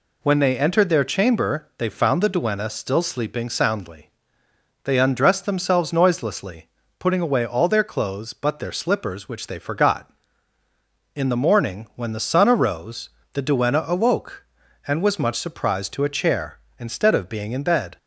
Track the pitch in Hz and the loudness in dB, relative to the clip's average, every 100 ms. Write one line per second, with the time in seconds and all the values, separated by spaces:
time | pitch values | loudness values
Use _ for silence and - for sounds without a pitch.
0 | _ _ 143 147 139 123 151 196 190 160 | _ _ 2 4 2 2 2 2 4 2
1 | 135 - 226 226 101 147 _ - 113 - | 2 2 2 2 0 -2 _ -6 -6 2
2 | 113 190 202 175 117 101 107 - - 139 | 2 4 2 0 -2 -2 -6 -8 -2 -2
3 | 170 - 113 120 117 - 120 107 85 80 | 0 -4 -4 -4 -6 0 0 0 -8 -16
4 | - _ _ _ _ _ _ _ - 127 | -20 _ _ _ _ _ _ _ -2 2
5 | 131 123 143 196 - 190 - 180 156 170 | 2 4 4 2 -4 -4 0 0 2 4
6 | 180 165 110 - 98 82 _ _ _ _ | 4 2 -6 -8 -12 -14 _ _ _ _
7 | 180 185 165 135 117 120 170 214 214 - | -2 0 0 0 0 0 2 2 0 -2
8 | 104 98 110 - 143 151 98 - - 196 | -2 -4 -10 -4 -4 -4 -8 -6 -2 -2
9 | 113 92 - 113 - 87 - 101 143 82 | -2 -8 -10 -12 -8 -10 -8 2 2 2
10 | - _ _ _ _ _ _ _ _ _ | -8 _ _ _ _ _ _ _ _ _
11 | _ - 135 123 143 208 123 92 110 - | _ -4 0 2 4 4 2 -6 -14 -8
12 | 117 110 - 165 214 233 117 82 92 117 | -6 -6 0 4 4 4 2 0 -8 -14
13 | - _ _ - 135 131 123 143 156 180 | -16 _ _ -6 0 2 2 2 0 0
14 | 233 196 - - _ _ _ _ - 151 | 0 0 -4 -18 _ _ _ _ -4 0
15 | 202 - 120 - 165 - 117 95 98 - | 0 0 -2 -2 -8 -4 -2 -2 -4 -4
16 | 143 - 175 107 73 - _ _ 117 - | -4 0 0 0 -4 -12 _ _ -12 0
17 | 214 151 92 110 104 127 143 165 90 - | 2 2 -2 -6 -4 -4 0 0 -2 -14